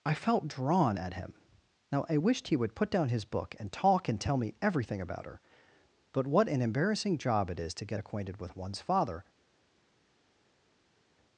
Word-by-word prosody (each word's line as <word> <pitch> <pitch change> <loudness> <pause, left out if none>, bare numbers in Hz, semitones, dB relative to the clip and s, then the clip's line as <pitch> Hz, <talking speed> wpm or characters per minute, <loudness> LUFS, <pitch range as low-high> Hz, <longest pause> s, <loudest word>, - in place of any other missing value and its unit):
I 150 - +3
felt 220 +2 +1
drawn 150 - +3
at 90 -1 -6
him 90 0 -10 0.6
now, 140 -1 +1
I 160 -2 +2
wished 245 - +2
he 160 - +4
would 115 -5 -2
put 215 -1 0
down 170 -9 +2
his 120 -3 -1
book - - -5
and 100 -3 -10
talk 190 -1 +4
and 110 -5 0
tell 135 +7 +1
me 110 -4 -2
everything 125 - 0
about 90 - -8
her. - - -14 0.7
But 135 0 0
what 190 +11 +5
an 135 -4 +1
embarrassing 170 - +1
job 105 -6 +1
it 90 - -6
is 85 -1 -5
to - - -7
get 105 0 -5
acquainted 100 -3 -8
with 90 +1 -11
one's 95 0 -7
father. - - 0
130 Hz, 185 wpm, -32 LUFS, 100-170 Hz, 0.7 s, what